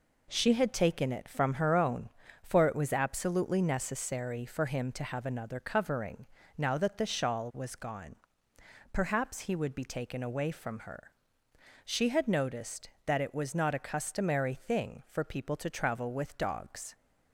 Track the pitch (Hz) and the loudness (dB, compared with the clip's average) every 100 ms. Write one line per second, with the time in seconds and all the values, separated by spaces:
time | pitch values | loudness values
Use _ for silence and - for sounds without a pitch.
0 | _ _ - - 233 233 254 - 170 - | _ _ -6 2 4 4 2 4 2 4
1 | 131 123 - - 135 131 156 170 151 120 | 0 -2 -6 0 2 4 4 6 4 0
2 | 110 - - - - 180 156 - 147 135 | -8 -16 -20 -20 4 6 6 4 0 2
3 | 135 - 185 180 - 185 175 131 - 131 | 2 0 0 0 2 2 2 0 -2 -6
4 | - 127 123 120 120 - 147 135 127 - | -4 -4 -4 -4 -6 -2 0 0 -2 -4
5 | - 127 131 123 113 127 - 214 180 135 | -6 -4 -4 -4 -6 -8 0 0 0 -4
6 | 101 - - - - - 143 143 196 - | -4 -10 -18 -20 -16 -2 0 2 0 0
7 | 220 - 127 113 117 135 127 - 120 104 | -2 0 0 0 -4 -6 -8 -6 -8 -8
8 | 90 - _ _ _ - - - - - | -12 -16 _ _ _ -20 -20 -20 -4 0
9 | 180 214 262 - - 175 147 131 127 127 | 2 2 0 -4 -4 0 0 -2 -6 -6
10 | 120 127 123 127 151 - 120 110 - - | -4 -4 -4 0 -2 -2 -8 -8 -10 -14
11 | - _ _ _ _ _ - - - - | -16 _ _ _ _ _ -20 -20 -6 2
12 | 240 294 311 165 131 117 110 - - _ | 4 4 4 2 2 -2 -10 -12 -14 _
13 | - 143 139 147 143 165 156 143 - 151 | 0 2 2 -2 -2 2 2 0 -4 -4
14 | - - 190 143 131 131 - 233 - - | -2 0 2 2 2 -2 -2 0 0 -10
15 | - - 107 139 - 151 170 - 139 117 | -6 -4 -4 -6 -4 -4 -4 -2 -2 0
16 | 123 127 147 - 104 69 - - - - | -4 -4 -6 -2 -2 -2 -8 -12 -14 -16
17 | _ _ _ | _ _ _